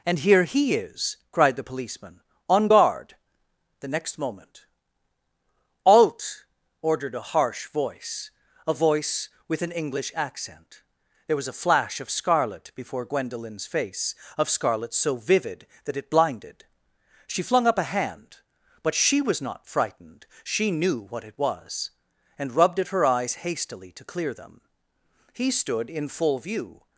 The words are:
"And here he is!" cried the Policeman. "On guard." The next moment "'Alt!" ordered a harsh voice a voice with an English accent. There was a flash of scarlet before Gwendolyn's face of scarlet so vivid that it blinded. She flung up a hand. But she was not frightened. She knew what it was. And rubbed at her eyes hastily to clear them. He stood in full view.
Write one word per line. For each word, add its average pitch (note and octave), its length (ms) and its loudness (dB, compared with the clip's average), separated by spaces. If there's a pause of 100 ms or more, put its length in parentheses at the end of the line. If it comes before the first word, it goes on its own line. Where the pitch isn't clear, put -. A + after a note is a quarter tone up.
"And F3 140 0
here F#3 260 6
he C4+ 280 0
is!" - 440 -6 (140)
cried C#3+ 240 4
the A#2 140 -10
Policeman. A2 520 -12 (280)
"On G#3 200 4
guard." E3 500 4 (640)
The C#3 80 -10
next D#3 300 -6
moment A#2+ 480 -10 (1160)
"'Alt!" G3+ 600 6 (360)
ordered C#3+ 340 -2
a A2+ 160 -10
harsh C3+ 360 0
voice - 640 -6 (360)
a D#3+ 60 0
voice D3+ 560 0 (180)
with D#3+ 160 -4
an E3+ 80 -6
English D3 440 -6
accent. G#2+ 680 -10 (440)
There D#3 100 0
was C3 100 -6
a B2+ 120 -10
flash C#3+ 420 2
of C3 100 -10
scarlet C3 640 -2
before B2 320 -8
Gwendolyn's A#2 580 -6
face - 500 -6 (220)
of D3+ 120 0
scarlet A#2 440 -2
so C#3 240 0
vivid A#2+ 480 0 (200)
that C3+ 120 -4
it C3+ 140 -8
blinded. C#3 560 0 (600)
She - 220 -6
flung A#3+ 180 4
up A3 120 4
a E3 60 -2
hand. B2+ 540 -6 (420)
But D#3+ 140 0
she - 260 2
was B3 200 0
not B2 260 -8
frightened. G2+ 580 -4 (200)
She G#3+ 260 0
knew D#3+ 300 0
what A2+ 240 -10
it G#2+ 120 -18
was. G2 540 -4 (480)
And C3 160 -6
rubbed E3+ 240 4
at F#3 160 -6
her F3 100 2
eyes B2 380 0
hastily G#2+ 480 -8
to - 140 -20
clear D#3+ 280 -6
them. - 280 -18 (720)
He B3+ 180 -2
stood A#2 400 -2
in D3+ 160 -6
full C#3+ 320 0
view. D3+ 440 -8 (140)